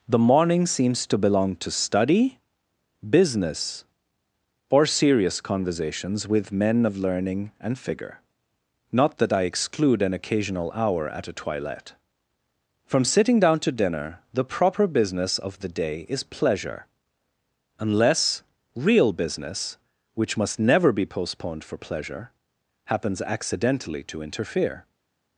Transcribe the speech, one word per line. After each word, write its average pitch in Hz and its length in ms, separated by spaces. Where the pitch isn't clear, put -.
The 117 120
morning 165 460
seems 127 420
to 117 100
belong 98 400
to - 140
study, 170 680
business, 113 800
or 143 160
serious 131 540
conversations 92 880
with 104 240
men 110 340
of 101 140
learning 95 640
and 120 180
figure; - 440
not 135 240
that 107 160
I 98 80
exclude 113 600
an 95 120
occasional 95 580
hour 95 380
at 80 180
a 87 60
toilette. - 640
From 131 180
sitting 214 380
down 160 180
to 147 140
dinner, 85 480
the 123 140
proper 190 420
business 95 500
of - 220
the 95 80
day 85 400
is 135 160
pleasure, 92 640
unless 110 680
real 151 360
business, 80 680
which 113 240
must 101 200
never 135 360
be 98 120
postponed 85 600
for - 120
pleasure, 78 540
happens 104 380
accidentally 107 800
to - 180
interfere. 101 640